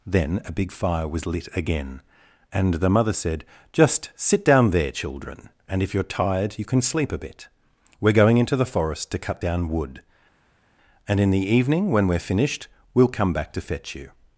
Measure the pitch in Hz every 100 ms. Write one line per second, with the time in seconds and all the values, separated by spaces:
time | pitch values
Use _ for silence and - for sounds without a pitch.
0 | - 92 73 95 - 82 92 - 92 82
1 | 78 82 85 82 - - 80 78 67 65
2 | _ _ _ _ _ 95 95 82 90 104
3 | 110 101 87 80 - - _ - 156 -
4 | - - - 202 180 135 117 87 71 -
5 | 76 69 - - - _ - 95 98 98
6 | 92 - 95 92 104 - 107 131 123 160
7 | 139 76 - - - _ _ _ _ _
8 | 107 107 107 120 120 131 123 95 80 78
9 | - 95 - - 87 87 82 80 69 65
10 | _ _ _ _ _ _ _ _ _ _
11 | - 101 101 98 98 120 127 160 202 110
12 | 95 87 - 92 143 - - _ _ 123
13 | 123 - 98 82 - - - 73 - 67
14 | 67 _ _